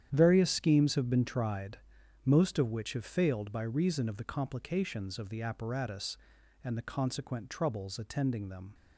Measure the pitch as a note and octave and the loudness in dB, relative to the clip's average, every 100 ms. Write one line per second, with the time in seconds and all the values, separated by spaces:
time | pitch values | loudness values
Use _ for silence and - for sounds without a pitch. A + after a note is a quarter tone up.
0 | _ C#3 E3+ F#3 F3+ - D#3+ D3 D3 - | _ 6 8 8 4 2 6 6 6 2
1 | B2 B2+ A#2+ B2+ A2 G2 G2 G#2+ - - | 2 2 2 0 -2 -4 -8 -14 -20 -20
2 | - _ C3 D3 F#3 - A#2+ A2+ G#2+ A#2+ | -20 _ 4 4 4 2 0 -2 -4 -8
3 | - - F3 A2+ G#2 A2 A2+ B2+ F#3 D3 | -4 0 2 0 -4 -6 -4 0 0 0
4 | A2+ G#2 - - C3+ B2+ - F3+ F#3+ A2 | -4 -4 -6 -6 -4 -6 -4 -4 -2 -4
5 | F#2+ F#2+ G2 A2 A2+ A2 A2+ C3 A#2+ G2 | -6 -8 -8 -6 -6 -6 -6 -4 -4 -8
6 | - - _ _ _ _ B2+ A2 - - | -10 -12 _ _ _ _ -6 -6 -4 -2
7 | C3 - - B2 A#2+ - D#3+ G#2+ F#2+ G#2+ | -2 -2 -6 -8 -8 -4 -2 -2 -8 -10
8 | A2 D3 C3+ A#2 G2 F#2 F#2 - _ | -8 -2 -2 -2 -6 -10 -14 -18 _